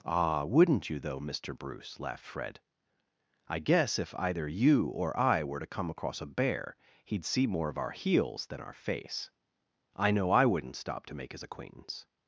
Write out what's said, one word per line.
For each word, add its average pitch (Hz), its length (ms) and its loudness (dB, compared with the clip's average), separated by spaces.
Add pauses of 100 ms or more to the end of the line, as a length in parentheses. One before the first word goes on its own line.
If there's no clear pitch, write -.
"Ah, 80 400 2
wouldn't 135 440 4
you 76 100 -2
though, 69 200 -4
Mister 71 340 -6
Bruce!" - 460 -10
laughed 67 260 -8
Fred. 57 340 -8 (880)
"I 82 100 -2
guess 147 400 2
if - 160 -4
either 85 320 0
you 107 400 6
or 76 320 -2
I 113 240 2
were 71 160 -4
to - 80 -6
come 87 220 -4
across 78 320 -6
a 76 60 -8
bear 123 500 -2 (260)
he'd 98 220 -4
see 131 220 2
more 85 200 0
of 73 100 -4
our 65 140 -2
heels 80 560 0
than - 140 -8
our - 100 -12
face. - 580 -6 (680)
I 104 140 4
know 98 200 4
I 123 140 8
wouldn't 76 320 0
stop - 300 -8
to 76 80 -10
make 65 180 -10
his - 100 -12
acquaintance." - 640 -14 (200)